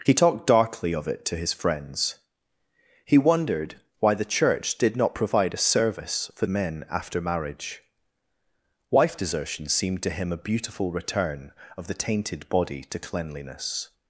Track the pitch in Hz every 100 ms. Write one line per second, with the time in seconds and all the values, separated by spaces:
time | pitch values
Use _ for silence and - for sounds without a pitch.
0 | - 131 170 110 - 113 113 - 87 82
1 | 73 - - 82 85 - 87 76 71 67
2 | - - _ _ _ _ _ _ _ _
3 | - 143 139 165 151 80 78 - _ _
4 | 107 104 104 - 143 82 - - 113 117
5 | 113 - 107 110 92 - - 117 113 98
6 | 82 - - - 101 98 90 78 - 87
7 | - 90 85 85 76 73 - - _ _
8 | _ _ _ _ _ _ _ _ _ 131
9 | 165 - 87 80 71 - 76 - 92 92
10 | 98 80 90 85 - 110 - - 92 85
11 | - 104 85 73 69 _ - - 87 95
12 | - 107 104 80 - 92 87 69 67 -
13 | - 90 82 71 67 67 - - - _